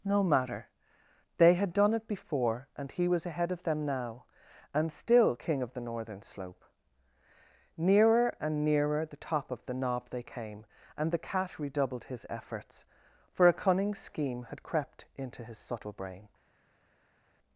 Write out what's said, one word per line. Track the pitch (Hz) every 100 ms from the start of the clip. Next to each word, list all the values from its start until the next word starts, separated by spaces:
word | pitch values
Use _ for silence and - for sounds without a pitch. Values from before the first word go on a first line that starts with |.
No | 196 202
matter; | 190 139 127 110 - _ _ _ _ _ _ -
they | 170
had | 180 190
done | 196 208
it | 220 -
before, | 202 - 143 120 117 135
and | - 139
he | - 175
was | 175 175
ahead | 156 175
of | 180
them | - 151
now | 147 131 120 117 - _ - - -
and | 151 160
still | - - 240 196
King | 120 - 139
of | 123
the | 120
Northern | 120 117 110 101
Slope. | - - 92 92 _ _ _ _ _ _ _ - - _ _ -
Nearer | 170 202 220 226 240 -
and | 156 151
nearer | 151 151 147 151 160
the | -
top | - 151 -
of | 120
the | -
knob | 127 127 123 -
they | 123
came, | - - 110 101 87 _ - -
and | 160
the | 160
cat | - 190 185 -
redoubled | 147 143 131 127
his | - 127 -
efforts, | 113 - 107 - - - _ _ _ _
for | - 175
a | 170
cunning | 196 185 202
scheme | 202 - - 139 123
had | 123 135
crept | - 160 139 - - -
into | 131 -
his | 117 113
subtle | - 117 107
brain. | - 95 92 107 _ _ _ _ _ _ _ _ _ _ _ _